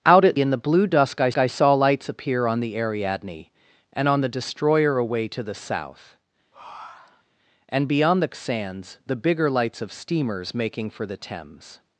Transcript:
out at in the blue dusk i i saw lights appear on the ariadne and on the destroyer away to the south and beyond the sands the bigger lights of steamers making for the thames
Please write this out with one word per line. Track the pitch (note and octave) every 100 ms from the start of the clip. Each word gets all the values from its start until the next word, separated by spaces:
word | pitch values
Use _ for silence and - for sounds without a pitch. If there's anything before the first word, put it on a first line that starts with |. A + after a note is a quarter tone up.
out | D#3+ F#3
at | F#3 C#3
in | C#3
the | C3
blue | C#3+ E3+
dusk | G3+ D#3+ C3+ -
i | B2+ B2+
i | B2+
saw | - C#3+
lights | C#3 C3+ C#3+ -
appear | B2+ - B2 A#2
on | A#2
the | A#2 G#2+
ariadne | A2+ G#2+ G2 F#2+ G2 D#2+ D#2 _ _ _ _
and | - C#3+
on | C#3
the | C3
destroyer | B2+ - - D3+ D#3 D3+ C3
away | A#2+ A#2 A2
to | -
the | G#2+ G2
south | - F#2 C#2+ - - _ _ _ _ - - - - - - _ _ _ _ _ _
and | C3+ C#3
beyond | D3 D#3 F#3
the | D#3
sands | - - A#2 G2 F#2+ F#2 - -
the | B2+
bigger | D#3 E3 D3+
lights | B2+ A#2 -
of | G#2
steamers | - - E3 B2+ G2 F2+
making | A#2+ A2+ - G#2+
for | -
the | G#2 G2
thames | - F2+ D2+ D#2 - - _